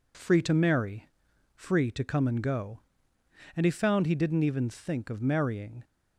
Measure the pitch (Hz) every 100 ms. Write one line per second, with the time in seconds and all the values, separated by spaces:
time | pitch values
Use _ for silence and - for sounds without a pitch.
0 | _ - - 175 160 160 170 143 104 107
1 | - _ _ _ _ _ - 180 123 -
2 | 123 151 131 117 135 131 101 110 _ _
3 | _ _ _ _ - - 170 - 214 202
4 | 160 156 160 160 151 135 120 - - 139
5 | - 110 127 156 135 107 104 120 - _
6 | _